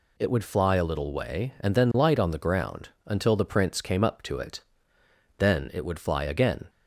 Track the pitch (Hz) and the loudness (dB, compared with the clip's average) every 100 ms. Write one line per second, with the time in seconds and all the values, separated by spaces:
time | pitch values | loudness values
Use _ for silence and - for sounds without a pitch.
0 | _ _ - 120 - 104 95 92 85 78 | _ _ -2 -2 0 2 4 2 0 -2
1 | 73 69 60 76 127 - 101 101 123 117 | -4 -6 -6 -6 -6 -4 0 4 4 4
2 | 156 135 90 78 82 92 64 - - _ | 4 2 0 0 0 0 -2 -8 -18 _
3 | - 101 117 107 101 104 92 - - 92 | -6 0 2 2 2 2 0 -2 -2 0
4 | 110 - - 71 - - _ _ _ _ | 0 -2 -10 -8 -8 -12 _ _ _ _
5 | _ _ _ _ 98 82 64 - 73 80 | _ _ _ _ 2 2 -2 -8 -6 -6
6 | - 71 71 73 127 76 - _ | -2 -2 -2 0 0 0 -10 _